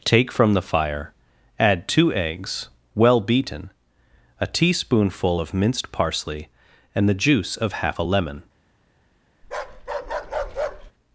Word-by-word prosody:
Take 115 +2 +5
from 110 -4 +4
the 95 -3 +2
fire, 75 -4 -2 0.5
add 100 -6 +3
two 165 +1 +4
eggs, 85 -5 -4 0.3
well 120 +2 +6
beaten, 125 +6 -1 0.7
a - - -1
teaspoonful 105 - +2
of 80 -1 -6
minced 105 +6 0
parsley 75 0 -3 0.5
and 100 +1 +3
the 100 - +3
juice 115 - +2
of - - -2
half - - -3
a - - -2
lemon. 85 -5 -1
100 Hz, 115 wpm, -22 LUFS, 85-120 Hz, 0.7 s, well